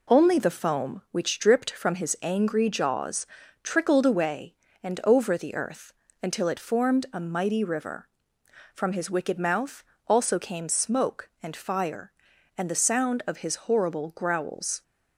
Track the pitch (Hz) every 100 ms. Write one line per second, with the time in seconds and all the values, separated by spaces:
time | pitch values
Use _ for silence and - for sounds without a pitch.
0 | - 247 349 339 180 - 170 143 127 196
1 | _ 175 - - 104 - - - 87 90
2 | - - 160 190 214 214 226 220 147 127
3 | 69 - - - - _ - 330 330 277
4 | 269 180 156 139 135 _ _ _ 190 185
5 | - 262 220 175 151 - - - - _
6 | _ _ 185 196 175 - - 233 254 262
7 | - 160 170 170 202 220 196 156 - -
8 | - _ _ _ _ - - - 190 190
9 | 170 185 190 175 175 185 277 - _ _
10 | - 226 240 180 - 170 165 - - 262
11 | 214 - - _ 165 156 - 190 175 110
12 | 131 _ _ _ _ - 180 165 - 233
13 | 254 247 - 160 165 - - 226 175 160
14 | 156 - 175 170 143 - - - _ _
15 | _